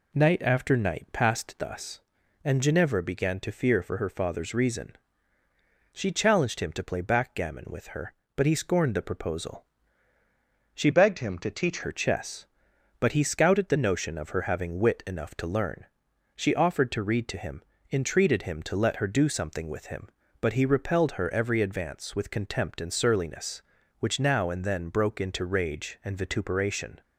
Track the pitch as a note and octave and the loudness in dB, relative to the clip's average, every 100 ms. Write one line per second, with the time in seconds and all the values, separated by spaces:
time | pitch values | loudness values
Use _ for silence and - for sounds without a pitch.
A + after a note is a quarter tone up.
0 | _ C#3+ D3+ - B2 B2+ - B2+ F#2+ D#2+ | _ 4 4 4 2 0 2 2 2 -2
1 | - - A#2 A2+ - - - - - - | -10 0 0 0 -8 -10 -10 -10 -14 -16
2 | _ _ _ _ D3+ C3+ C#3 E3 D#3+ G2+ | _ _ _ _ 0 2 4 4 4 2
3 | F2 F2+ F#2+ F#2+ - - B2+ G#2+ - F#2+ | 0 -2 -2 -2 -6 0 4 4 2 -4
4 | G2 - F2+ E2+ E2 A2+ B2+ A2+ A#1 - | -4 -2 -2 -2 -4 0 0 -2 -12 -18
5 | _ _ _ _ _ _ _ _ _ - | _ _ _ _ _ _ _ _ _ -4
6 | G3 F3+ G#3+ G3+ B2+ - F2 E2+ - F2+ | -2 2 4 4 2 -2 -4 -4 -4 -4
7 | F2+ A#2+ B2 - E2 C2 - E2 - D#2 | 2 0 0 -4 -4 -6 -12 -12 -10 -10
8 | D#2+ _ _ - C#3 D#3 - F3+ D3 F2+ | -10 _ _ 0 2 2 2 2 2 0
9 | - - - E2 - - _ _ _ _ | -4 -6 -4 -6 -8 -14 _ _ _ _
10 | _ _ _ _ _ _ _ - D3 E3 | _ _ _ _ _ _ _ 0 4 6
11 | G#3 F#3 A2+ F2 G#2+ - F3 - D2+ - | 6 4 -6 -4 -6 -2 -4 -2 -8 -2
12 | - G2 - - - _ _ _ _ _ | 0 0 -4 -16 -18 _ _ _ _ _
13 | A#2+ D3 C#3+ - D#3+ G3+ F#3+ D#3 A2+ F2+ | 0 2 0 4 4 4 2 2 2 0
14 | - D#2+ D2+ F#2 G2 F2+ F2 E2+ A2+ - | -4 -6 -4 -4 -2 -2 -2 2 2 2
15 | - F2+ D2+ - E2+ G#2+ F2+ - - _ | -6 -8 -8 -8 -4 -2 -4 -6 -18 _
16 | _ _ _ - - C#3 E3+ - B2 - | _ _ _ -2 0 2 2 2 0 0
17 | G2+ A#2 A#2 G2 E2 C#2 _ _ _ C#3 | 0 0 -2 -10 -10 -12 _ _ _ -2
18 | B2+ F#3 F#3+ G#2+ - D#2+ - F#2+ A2 - | 2 4 4 2 -2 -8 -4 0 0 0
19 | G2+ A#2 D3 - D#2+ - D#2+ - - - | 0 2 2 0 -4 -6 -6 -10 -8 -10
20 | - _ _ _ A2+ A#2 C3 C3+ - E3+ | -12 _ _ _ 0 2 4 2 2 2
21 | D#3+ - F2+ A2 A#2 A2+ G2+ G2 D#2+ C2+ | 2 0 -2 0 0 2 0 -2 -6 -8
22 | - G2+ - A2+ G2 - F#2+ - E2 - | -6 -6 -4 -6 -4 -4 -4 -6 -6 0
23 | A#2+ G#2+ E2 - - - _ _ _ _ | 2 2 -2 -8 -10 -12 _ _ _ _
24 | A2+ - C#3 C3 F2 F2+ F#2+ F#2 E2+ G#2+ | -2 0 2 2 0 -2 -2 -2 -2 0
25 | G#2 - F#2+ - F2+ F#2+ E2+ D2 - - | 0 0 -6 -4 0 0 0 -4 -10 -10
26 | G#2 F#2+ F#2 - G2 F#2 G2+ - A1 - | -8 -6 -2 -2 0 0 0 -2 -10 -14
27 | _ | _